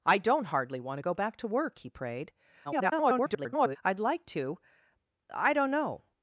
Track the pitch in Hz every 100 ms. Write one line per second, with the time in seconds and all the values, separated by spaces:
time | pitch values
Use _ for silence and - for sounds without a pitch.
0 | - 196 220 302 190 147 127 131 123 139
1 | 175 175 208 - 226 233 311 - - -
2 | 127 120 160 _ _ - - 294 190 320
3 | 294 254 269 208 - 285 247 139 180 196
4 | 220 330 - 165 131 170 _ _ _ _
5 | _ _ _ - 233 294 269 285 254 113
6 | _ _